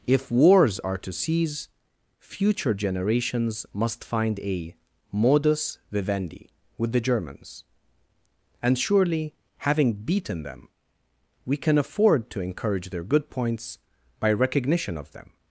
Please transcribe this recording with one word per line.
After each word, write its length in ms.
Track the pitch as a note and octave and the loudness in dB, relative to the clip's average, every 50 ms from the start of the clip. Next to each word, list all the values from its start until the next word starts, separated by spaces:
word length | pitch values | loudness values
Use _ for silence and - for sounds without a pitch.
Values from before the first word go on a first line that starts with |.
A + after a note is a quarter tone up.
| _ | _
If 240 | - B2+ B2 - - | 2 0 0 0 0
wars 480 | A#2+ A#2+ D3 F3 G3 F#3+ D#3+ A2+ F#2+ - | 2 6 8 8 8 8 6 4 2 -2
are 180 | - F#2+ F#2+ | -4 -4 -4
to 160 | F#2+ - - - | -4 -6 -8 -8
cease, 540 | - - D#3+ E3 E3+ E3 D3+ D3 - - _ _ _ _ _ _ _ _ _ _ _ | -6 -2 -2 0 0 0 -2 -4 -10 -14 _ _ _ _ _ _ _ _ _ _ _
future 540 | _ - - - F#3+ G#3 G3+ - - C3+ G#2 | _ -20 -6 0 0 0 0 0 0 -2 0
generations 920 | G2+ G#2 F#2+ F#2+ F#2 F#2 G#2 A2+ A#2+ A#2+ - - A#2+ A#2 A2+ G#2+ - - _ | 0 0 -2 0 0 0 0 0 0 0 -2 -2 0 0 -2 -2 -6 -10 _
must 320 | - G2+ A2 A#2 - _ - | -4 -2 -2 -2 -4 _ -8
find 360 | - - A2+ A2 A2 G#2+ - | -4 -2 0 0 0 -2 -2
a 340 | - G2 F#2+ F2+ E2 E2+ - _ _ _ _ _ _ _ | -4 -4 -4 -4 -4 -8 -12 _ _ _ _ _ _ _
"modus 640 | - G#2 A2+ B2+ C#3+ D3+ C#3+ D3+ D3+ D3+ - - - _ _ _ | 0 2 4 4 4 4 4 2 0 0 -4 -8 -10 _ _ _
vivendi" 580 | G2+ G#2 F#2+ G2 G2 G2 F#2 E2 - - - - _ _ _ _ _ | -4 -4 -2 0 -2 -2 -2 -6 -8 -14 -18 -20 _ _ _ _ _
with 160 | - A2+ A#2 | -4 -4 0
the 100 | A2+ B2 | 0 -2
Germans; 640 | A2+ B2+ B2 A2 F2 C#2 C#2+ - - - - - _ _ _ _ _ _ _ _ _ _ _ _ _ _ _ _ _ _ _ _ - | 0 0 0 0 -2 -6 -12 -16 -18 -20 -20 -20 _ _ _ _ _ _ _ _ _ _ _ _ _ _ _ _ _ _ _ _ 0
and 160 | B2 C3 B2+ | 0 0 0
surely, 560 | - - G3+ G3 F#3+ F3 E3 D#3+ D#3 D3+ _ _ _ _ _ | 0 2 2 2 4 2 0 -2 -4 -6 _ _ _ _ _
having 360 | _ - C#3+ D3 D#3 C#3+ B2 G#2+ | _ -2 0 2 4 2 2 0
beaten 480 | G2+ G#2 C3+ F#3 G3+ F#3 - F#2+ E2 | -2 -2 -2 -2 -2 -2 -4 -6 -6
them, 280 | D2 C#2 C2+ C2 A#1 - _ _ _ _ _ _ _ _ _ _ _ _ _ _ _ | -6 -10 -12 -14 -18 -20 _ _ _ _ _ _ _ _ _ _ _ _ _ _ _
we 100 | B2 C#3 | -4 -4
can 220 | D3 - D#3+ D3+ | -2 2 2 2
afford 540 | D3 C3+ - - - G#3+ G#3+ E3+ B2 A#2 _ | 2 2 0 0 2 4 4 4 2 0 _
to 100 | - G#2 | -6 -6
encourage 480 | F2+ F#2 F#2 - - A2 G2+ F#2+ F2+ F2+ | -4 -4 -6 -4 -2 -2 -2 -2 -4 -6
their 140 | F#2 F2 E2+ | -8 -8 -2
good 260 | G2+ C#3 D3+ D3 _ | 0 0 0 0 _
points 480 | - C3+ A#2+ A#2 A#2 A2 - - - _ _ _ _ _ _ _ _ _ | -4 -2 -2 -2 -2 -4 -8 -14 -16 _ _ _ _ _ _ _ _ _
by 140 | A2 G#2+ G#2+ | 0 0 2
recognition 640 | G#2 B2+ B2+ - D3 B2 B2+ E3 E3+ - - F2 | 2 0 0 0 -2 0 2 0 0 -2 -4 -6
of 140 | D2+ D2 - | -8 -8 -12
them. 220 | - - - - _ _ _ _ | -16 -18 -20 -20 _ _ _ _